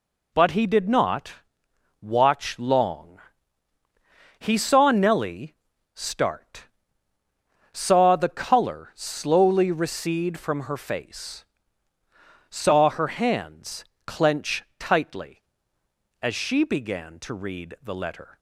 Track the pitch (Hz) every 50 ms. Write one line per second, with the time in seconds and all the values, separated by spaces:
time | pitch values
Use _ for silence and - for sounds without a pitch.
0 | _ _ _ _ _ _ _ 156 170 175 151 208 226 190 214 214 185 190 247 254
1 | 113 92 98 139 _ - - - _ _ _ _ _ _ _ _ _ _ _ _
2 | - 107 113 120 127 139 143 - - - - - 120 127 135 131 120 95 82 73
3 | - 85 87 _ - _ _ _ _ _ _ _ _ _ _ _ _ _ _ _
4 | _ _ _ _ _ _ _ _ - 214 220 214 - - 277 269 285 285 247 202
5 | 190 208 226 165 110 92 87 90 127 156 _ _ _ _ _ _ _ _ _ -
6 | - - - - 143 95 78 - _ _ - - - _ _ _ _ _ _ _
7 | _ _ _ _ _ _ _ _ _ _ _ _ _ _ _ - - - 190 180
8 | 185 180 180 165 170 170 _ - - - 254 247 175 104 76 78 120 - _ -
9 | - - - - - 147 156 180 190 190 190 190 185 185 170 156 170 160 - -
10 | - 170 165 165 175 180 170 160 - - 151 143 135 135 147 139 - - 107 85
11 | 69 _ - - - - - - _ _ _ _ _ _ _ _ _ _ _ _
12 | _ _ _ _ _ _ _ _ _ _ - - - 180 151 151 151 151 - -
13 | 160 139 - - 226 247 208 113 82 78 78 80 - - - - - _ _ _
14 | _ - - - 165 151 151 147 - - - - _ _ _ _ - - 190 165
15 | 147 _ - 98 82 71 - _ _ _ _ _ _ _ _ _ _ _ _ _
16 | _ _ _ _ - 123 110 - - - 254 285 311 294 220 147 113 104 98 87
17 | 80 80 80 85 - - 123 95 98 98 92 90 87 82 - _ _ 104 92 92
18 | 92 82 80 - 71 - _ _